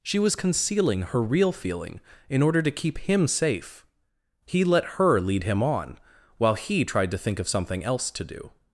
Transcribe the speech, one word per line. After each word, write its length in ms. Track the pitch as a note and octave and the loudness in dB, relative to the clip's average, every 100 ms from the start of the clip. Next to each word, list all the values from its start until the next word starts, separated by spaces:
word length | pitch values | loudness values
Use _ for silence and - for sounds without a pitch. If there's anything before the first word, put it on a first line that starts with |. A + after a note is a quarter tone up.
She 160 | - G3+ | -2 0
was 160 | G#3 | 2
concealing 680 | - F#3 - - G#3 E3+ F#2+ | 2 0 0 0 2 2 0
her 200 | F2+ C3 | 0 -2
real 300 | A2 D3+ F#3+ | 0 2 2
feeling 480 | F3+ F2+ F2 E2+ F2 _ - _ | 0 -6 -6 -8 -14 _ -20 _
in 140 | C3+ | 2
order 200 | D3+ E3 | 2 2
to 80 | D#3 | 0
keep 280 | D3 E3 - | -2 -4 -4
him 300 | - G3 E3+ | 0 2 2
safe; 580 | - D#3+ G2+ - - _ _ _ _ _ _ - | 0 0 -2 -8 -20 _ _ _ _ _ _ -4
he 180 | F3+ | 0
let 320 | F3+ F3 - - | 4 2 2 2
her 240 | F#3+ A2 | 4 4
lead 240 | F#2 G2 | 2 0
him 180 | E2+ G2 | 0 0
on, 360 | C3 A#2+ C2+ - _ _ _ _ | 0 -2 -6 -14 _ _ _ _
while 160 | A2+ | 0
he 300 | A2 - G3 | 0 -2 0
tried 260 | A#2+ G#2+ F#2+ | 0 0 0
to 80 | F#2+ | -2
think 200 | A2+ F#2 | -2 -4
of 100 | F2+ | -2
something 360 | G2+ F2+ F#2 | -2 -2 -4
else 260 | F2 B2+ - | -2 -4 -4
to 120 | - | -8
do. 280 | D#2+ - - _ _ | -10 -10 -16 _ _